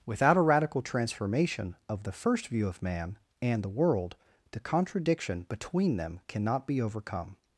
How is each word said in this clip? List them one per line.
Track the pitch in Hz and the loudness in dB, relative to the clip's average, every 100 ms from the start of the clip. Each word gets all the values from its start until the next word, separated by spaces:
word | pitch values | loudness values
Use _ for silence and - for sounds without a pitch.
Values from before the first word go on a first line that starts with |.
Without | - 107 139 | -6 4 6
a | 180 | 6
radical | 160 151 151 135 | 6 6 4 -2
transformation | 127 127 117 - 101 120 170 - 95 - - | -2 0 0 -2 0 2 2 0 -6 -8 -6
of | 104 | -4
the | 101 | -4
first | - 233 240 - | -2 0 0 0
view | 117 101 | 0 0
of | - | -2
man | 92 85 85 104 _ _ | -4 -2 -4 -8 _ _
and | 123 117 | -2 0
the | 98 | -2
world | 107 170 110 87 - _ _ _ | 0 2 2 -2 -10 _ _ _
the | - | -12
contradiction | - 160 180 196 160 165 - 90 87 | -2 0 0 0 0 0 -2 -6 -6
between | - - 175 196 101 | -8 -4 0 0 0
them | 80 85 - | -4 -8 -8
cannot | 107 104 131 - | -2 0 0 -2
be | 135 | -2
overcome. | 113 107 - 95 87 101 _ | -2 -4 -6 -8 -8 -14 _